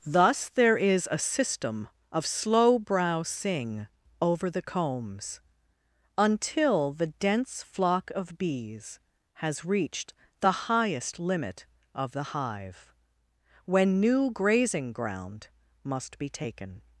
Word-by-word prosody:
Thus 180 - +5
there 230 -3 +6
is 190 -3 +3
a 155 - 0
system 110 - -1 0.2
of 160 -2 -2
slow 235 +2 +5
brow 180 -6 0
sing 130 - -4 0.3
over 170 +2 +1
the 180 0 -4
combs, 125 - -5 0.8
until 215 - +3
the 155 +2 -3
dense 205 - 0
flock 180 0 0
of 180 -3 -7
bees 115 - -6 0.4
has 155 -1 -4
reached 200 +3 -2 0.2
the 190 -1 +2
highest 220 - 0
limit 170 - -4 0.3
of 135 -2 -5
the 140 0 -6
hive, 100 - -7 0.7
when 190 +1 +4
new 255 +5 +4
grazing 205 - +2
ground 105 -3 -8 0.3
must 135 -2 -6
be 145 -1 -6
taken. 95 -7 -10
170 Hz, 115 wpm, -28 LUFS, 125-200 Hz, 0.8 s, there